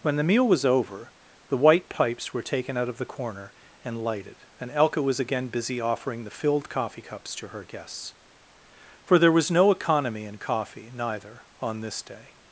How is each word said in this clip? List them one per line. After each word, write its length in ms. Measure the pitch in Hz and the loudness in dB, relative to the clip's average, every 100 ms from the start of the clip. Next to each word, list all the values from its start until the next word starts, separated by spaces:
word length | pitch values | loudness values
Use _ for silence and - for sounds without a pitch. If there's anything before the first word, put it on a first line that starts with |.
When 140 | 156 | 0
the 80 | 147 | 0
meal 240 | 156 226 254 | 2 4 4
was 180 | 180 | 4
over, 460 | 135 127 101 101 117 _ - _ _ | 6 4 2 -8 -16 _ -20 _ _
the 80 | 127 | 6
white 320 | 147 170 - | 6 6 2
pipes 440 | - 123 120 - | 0 0 0 -6
were 80 | 123 | -6
taken 360 | - 131 127 127 | -2 -4 -2 -2
out 120 | 123 | -4
of 80 | 117 | -4
the 80 | |
corner 480 | 135 - 120 98 98 - - - | -8 -6 -8 -8 -14 -18 -20 -12
and 200 | 120 117 | -8 -4
lighted, 340 | 113 107 95 - - - | -4 -4 -10 -20 -20 -14
and 120 | 123 | -6
Elke 260 | 147 151 - | 2 2 2
was 240 | 139 123 | 0 0
again 280 | 117 131 127 | -2 -2 -2
busy 320 | 120 117 123 | -6 -4 -4
offering 440 | 117 113 - 117 | -2 -2 -4 -8
the 60 | 107 | -10
filled 400 | - 147 147 - | -4 0 0 -2
coffee 320 | 139 113 - | -4 -4 -8
cups 340 | - 104 - - | -14 -14 -12 -12
to 120 | 101 | -12
her 160 | 107 | -12
guests; 500 | 92 101 85 - - - _ _ _ _ _ - - - | -12 -14 -12 -14 -14 -18 _ _ _ _ _ -20 -20 -20
for 140 | - 175 | 2 6
there 140 | 165 | 8
was 180 | 165 156 | 6 4
no 220 | 170 196 | 4 4
economy 540 | 190 - 151 135 107 107 | 4 2 0 0 -6 -10
in 120 | 104 | -10
coffee, 520 | - 113 104 - 110 | -4 -4 -4 -12 -16
neither, 480 | 123 120 107 104 123 - _ | -6 -6 -6 -10 -20 -20 _
on 200 | 123 110 | -8 -6
this 220 | 110 - | -8 -10
day. 360 | - 110 120 - _ | -12 -18 -20 -20 _